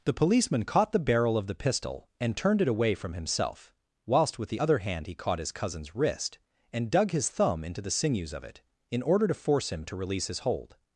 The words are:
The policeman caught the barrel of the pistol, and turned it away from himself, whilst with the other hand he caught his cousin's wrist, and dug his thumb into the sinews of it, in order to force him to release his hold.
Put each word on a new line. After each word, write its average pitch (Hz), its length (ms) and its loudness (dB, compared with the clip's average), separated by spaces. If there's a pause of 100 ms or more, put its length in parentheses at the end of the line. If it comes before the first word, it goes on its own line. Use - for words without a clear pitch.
The 139 100 0
policeman 165 520 2
caught - 280 2
the 175 120 2
barrel 117 320 4
of 101 80 0
the 98 80 -4
pistol, - 560 -4 (120)
and 117 140 0
turned 202 260 2
it 143 80 2
away 110 240 2
from 87 180 -6
himself, 82 600 -4 (320)
whilst 147 320 2
with 110 100 -6
the 113 140 -4
other 151 180 4
hand 90 300 -4
he 90 80 -10
caught 90 240 -2
his - 120 -6
cousin's 82 440 -8
wrist, 123 420 -2 (340)
and 117 200 -2
dug 196 180 4
his 156 220 -2
thumb 98 320 0
into 87 180 -6
the 98 80 -6
sinews 98 420 0
of 71 120 -10
it, - 180 -16 (300)
in 120 100 -2
order 190 260 2
to 170 60 0
force - 380 0
him 80 140 -6
to 101 100 -8
release 92 320 -2
his 90 120 -6
hold. 85 380 -4 (180)